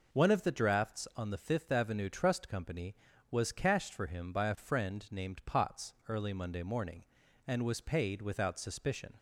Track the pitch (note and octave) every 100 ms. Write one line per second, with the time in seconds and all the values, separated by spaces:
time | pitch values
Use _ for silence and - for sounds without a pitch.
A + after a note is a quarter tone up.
0 | _ B2+ F3 G#3 F3 C#3+ A2 G2+ A2 -
1 | - - G#2 G2 - D#3+ - B2 A2+ G#2+
2 | G2 - F#3 F3 - G2 E2+ F2 F2+ -
3 | - _ _ A#2+ A2+ - F#3 G3 - -
4 | F2+ F2 F2+ F#2+ G#2+ G#2 - C3+ F#2+ G2+
5 | - G2 F#2+ F#2 - C#3 - - - _
6 | - A2 G#2 F#2+ F2 F2 F2 A#2+ F2+ E2+
7 | - _ _ _ - B2 A#2+ A2+ - D#3+
8 | G#2 G2+ G2+ G2 F#2+ F2 - - C#3+ B2
9 | - -